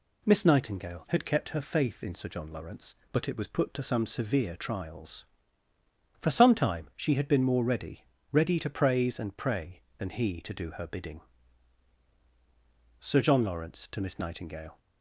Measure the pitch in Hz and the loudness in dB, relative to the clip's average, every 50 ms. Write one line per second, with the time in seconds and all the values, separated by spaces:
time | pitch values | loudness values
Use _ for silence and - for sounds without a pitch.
0 | _ _ _ _ _ 208 208 - - 175 147 131 - - 104 90 - 87 87 85 | _ _ _ _ _ 4 4 8 8 6 6 6 4 0 -6 -6 -6 -8 -10 -10
1 | - - - 165 - - 147 151 - - - 151 139 - - 156 139 117 - - | -4 -2 -2 -2 0 2 0 0 0 -2 -6 -6 -6 0 0 0 0 0 -2 -6
2 | - 98 87 - - 95 - 87 78 78 80 76 80 82 104 - - - - _ | -8 -8 -6 -6 -8 -8 -8 -8 -8 -8 -8 -10 -8 -10 -12 -12 -12 -16 -16 _
3 | _ _ - 120 - - - 107 104 - - - 165 - _ - 135 - 131 117 | _ _ -4 -2 -2 -2 -4 -4 -6 -2 0 -2 -2 -2 _ -8 -2 0 0 0
4 | 113 - - - 113 104 131 139 117 87 85 - - - 113 98 85 80 80 82 | 0 0 -2 -4 -2 0 2 0 0 0 -4 -8 -6 -4 -4 -4 -6 -8 -10 -14
5 | 80 - - - - _ _ _ _ _ _ _ _ _ _ _ _ _ _ _ | -14 -14 -14 -16 -16 _ _ _ _ _ _ _ _ _ _ _ _ _ _ _
6 | _ _ _ _ - 160 - - 240 254 233 - 143 104 85 82 76 - _ - | _ _ _ _ -2 -2 6 8 8 8 8 6 4 0 0 -2 -6 -12 _ -4
7 | - - 143 131 143 143 151 131 131 127 127 127 117 120 123 107 - 82 - - | 0 0 2 0 2 2 4 4 4 4 2 2 2 0 -2 -2 -4 -10 -12 -14
8 | _ _ _ _ _ _ - 147 156 160 175 160 - 143 - - 151 135 127 127 | _ _ _ _ _ _ 2 2 2 4 0 0 -2 -4 0 2 2 4 4 4
9 | 123 123 120 - 113 101 - - - 139 113 92 78 87 90 - _ _ _ - | 2 0 -2 -4 -8 -8 -8 -4 -4 -2 -2 -2 -4 -10 -16 -20 _ _ _ -8
10 | 101 95 - 117 120 101 87 82 - - 101 - 90 80 - - 87 80 - 92 | -8 -6 -4 -2 -2 -2 -2 -6 -8 -10 -8 -6 -8 -8 -6 -10 -10 -8 -8 -8
11 | 82 80 78 80 - _ _ _ _ _ _ _ _ _ _ _ _ _ _ _ | -8 -10 -12 -14 -18 _ _ _ _ _ _ _ _ _ _ _ _ _ _ _
12 | _ _ _ _ _ _ _ _ _ _ _ _ _ _ _ _ _ _ _ _ | _ _ _ _ _ _ _ _ _ _ _ _ _ _ _ _ _ _ _ _
13 | - - - 139 117 151 143 131 117 98 87 85 82 82 - - - - - 107 | -8 2 2 4 4 6 4 4 4 0 -2 -4 -6 -8 -10 -14 -16 -12 -6 -6
14 | 98 92 - - 92 82 85 - 87 80 80 80 80 78 - _ _ _ _ _ | -6 -6 -4 -6 -6 -8 -6 -10 -10 -10 -10 -12 -12 -14 -16 _ _ _ _ _